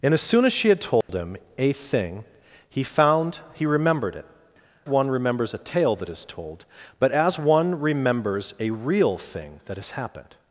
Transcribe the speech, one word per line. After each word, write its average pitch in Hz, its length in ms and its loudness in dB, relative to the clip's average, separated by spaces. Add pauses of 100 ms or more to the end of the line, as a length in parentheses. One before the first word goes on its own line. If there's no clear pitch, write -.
And 143 100 4
as 156 80 2
soon 240 240 4
as 247 80 4
she - 160 2
had 196 120 4
told - 340 0
him 87 220 -6 (200)
a 135 160 2
thing 101 520 -4 (440)
he 135 140 -4
found 160 560 2 (140)
he 156 120 -4
remembered 151 500 0
it 71 100 -12 (600)
one 135 220 2
remembers 123 440 -2
a 107 40 -8
tale 139 400 0
that 90 100 -8
is 82 180 -12
told, 82 380 -14 (380)
but 131 100 4
as 160 260 2
one 160 440 2
remembers 123 800 0
a 110 80 -2
real 117 480 0
thing 73 480 -12
that 98 100 -10
has - 160 -10
happened. - 460 -12 (140)